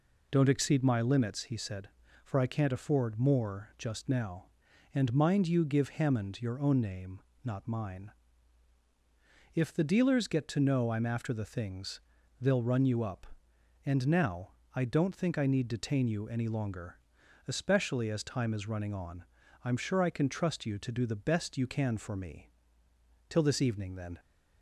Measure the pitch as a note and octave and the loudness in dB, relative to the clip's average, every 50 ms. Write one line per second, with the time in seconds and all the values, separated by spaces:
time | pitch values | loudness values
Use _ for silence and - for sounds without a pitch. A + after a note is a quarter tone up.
0 | _ _ _ _ _ _ - C3+ C3+ C#3 C3+ - - - D3 C3+ B2+ C3 A#2+ A#2 | _ _ _ _ _ _ 2 4 6 6 4 2 2 2 2 4 4 4 2 2
1 | A2+ B2 C#3+ C#3 A#2+ G2+ - - - - A2+ G#2+ - - G#2+ G2 G2 - _ _ | 2 2 2 2 2 0 -4 -10 -10 -8 -8 -8 -8 -8 -10 -10 -10 -14 _ _
2 | _ _ - - _ - - C#3 B2+ B2+ - - D3 C3+ B2+ A#2+ - - D3+ C#3 | _ _ -20 -20 _ -2 0 0 0 0 0 0 0 0 0 -4 -2 0 0 2
3 | B2 A2+ G#2+ G#2+ B2+ C#3 C#3+ B2+ A2+ G#2 G2 G2 G2+ - _ - - A#2 G#2+ - | 2 0 -2 2 4 4 4 4 2 -2 -4 -8 -10 -14 _ -10 -8 -8 -8 -6
4 | - - C3 B2 A2+ G2 F2 F2+ - _ _ _ _ _ _ - _ _ - C#3 | -2 -2 -2 -2 -2 -4 -8 -12 -16 _ _ _ _ _ _ -20 _ _ -2 0
5 | C3+ A#2+ A#2 C#3+ D3+ E3 F#3+ G3+ F#3+ E3 E3+ E3+ E3 C#3 C#3+ C#3+ C#3 - - - | 0 2 4 4 4 4 4 2 2 2 2 2 2 4 2 2 2 0 -2 0
6 | D#3+ D3 C3 A2+ G2 G2 F#2+ - A#2+ A#2 A#2+ C#3 C#3+ C#3+ C#3+ B2+ A#2 G2+ F#2 F#2 | 2 2 2 2 0 -6 -8 -6 -6 -6 -4 0 2 4 4 4 2 0 -4 -8
7 | F#2 F#2 F#2 F#2+ - _ _ _ - B2+ G#2 G2 - - A2+ A2+ A2 G2 F#2 F#2 | -10 -12 -12 -14 -18 _ _ _ -8 -8 -8 -6 -6 -6 -4 -4 -4 -6 -8 -10
8 | G2 G2 - _ _ _ _ _ _ _ _ _ _ _ _ _ _ _ _ _ | -14 -16 -20 _ _ _ _ _ _ _ _ _ _ _ _ _ _ _ _ _
9 | _ _ _ _ _ _ _ - - _ _ E3 D#3+ - - - D#3+ C#3 F#3 A3+ | _ _ _ _ _ _ _ -20 -20 _ _ -2 -2 0 0 -2 2 4 4 4
10 | B3+ C4+ C4 B3 G3 - - D3+ - - - D3+ C#3 C#3 C#3 C3 A#2+ A#2 A2+ A2+ | 6 6 4 2 2 0 -2 -2 -2 -2 0 2 4 4 4 2 2 0 0 0
11 | A#2 A#2 A#2 A#2 - - B2 A2 G#2 - - B2+ A2 G2 F#2 F#2 G2 - - - | 0 0 -2 -4 -4 -4 -4 -4 -6 -6 -6 -6 -6 -6 -6 -10 -10 -12 -14 -14
12 | _ _ _ _ _ _ _ _ B2 C3+ C3+ B2 A#2 A#2+ B2 C3 C3+ C3 A#2+ A#2 | _ _ _ _ _ _ _ _ 0 2 2 2 2 2 2 4 4 4 2 2
13 | A2+ G2+ F2+ _ - - - - _ _ _ _ _ _ _ _ _ C#3+ C3+ C#3 | 0 -4 -6 _ -16 -18 -18 -20 _ _ _ _ _ _ _ _ _ 0 0 0
14 | B2 C#3 E3 F3+ F3 G#2+ F2 F2 F#2+ - _ _ _ _ - C3 C3 A#2+ - D3+ | 2 2 4 4 2 2 -2 -6 -12 -14 _ _ _ _ -4 -4 -4 2 2 2
15 | F3 G3 F3+ - F#3+ F3 D#3 D#3 C#3+ C3+ C3+ C3 B2+ A2 A#2+ G#2 - - D3+ C3+ | 2 2 -2 -2 -2 -2 0 0 2 2 2 2 0 -2 -4 -6 -2 -2 0 2
16 | B2+ A#2 G#2+ G2+ G#2+ A#2 A#2 A#2 A#2 A2+ A2 A2 G#2+ G2+ F#2 F#2 F2 F2 - _ | 2 0 0 -4 -6 -4 -4 -4 -2 -2 -2 -2 -2 -4 -6 -8 -10 -12 -16 _
17 | _ _ _ _ _ - - _ _ - B2+ - - - F#3+ G3+ - - D3 B2 | _ _ _ _ _ -20 -20 _ _ -8 -8 -6 2 2 2 2 2 0 -2 -2
18 | A2+ G#2+ G#2+ G#2 - - - B2 A#2 A2+ A2 G#2+ G2 G#2+ A2 G#2+ G#2 G#2 G2+ G2 | -2 -2 -2 -4 -6 -6 -4 -2 0 0 0 -2 -4 -4 -4 -4 -4 -4 -4 -6
19 | F2+ E2+ F2 F2 - _ _ _ _ - - - - B2 B2 A#2+ - - F#3 F#3+ | -6 -8 -10 -14 -16 _ _ _ _ -20 -20 -8 -2 -2 -2 -2 -2 0 2 2
20 | F3+ E3+ - - D3 C3 - - F3 D#3+ - - - A#2 G2+ G2+ - - A#2 A#2+ | 2 2 2 0 0 0 0 0 -2 -2 -2 -2 -6 -6 -6 -4 -6 -6 -2 -2
21 | B2 A2 A2+ G2+ - D3+ D#3+ F3 - - - C#3 B2+ A#2+ - - C#3 B2+ A2+ G2+ | -2 -2 -2 -4 0 0 0 0 -2 -4 -4 -4 -4 -2 0 -2 0 0 -2 -4
22 | - - G#2 F#2+ F#2 E2 C#2+ - - _ _ _ _ _ _ _ _ _ _ _ | -4 -6 -6 -6 -6 -10 -12 -16 -20 _ _ _ _ _ _ _ _ _ _ _
23 | _ _ _ _ _ _ - E3+ D3+ D3 C3 - C#3+ B2 G#2 G#2 G2 F#2 F#2 F#2 | _ _ _ _ _ _ 0 2 4 4 2 2 2 0 0 -2 -8 -8 -8 -10
24 | F2+ F2 F2 - _ _ _ _ _ _ _ _ | -10 -10 -12 -12 _ _ _ _ _ _ _ _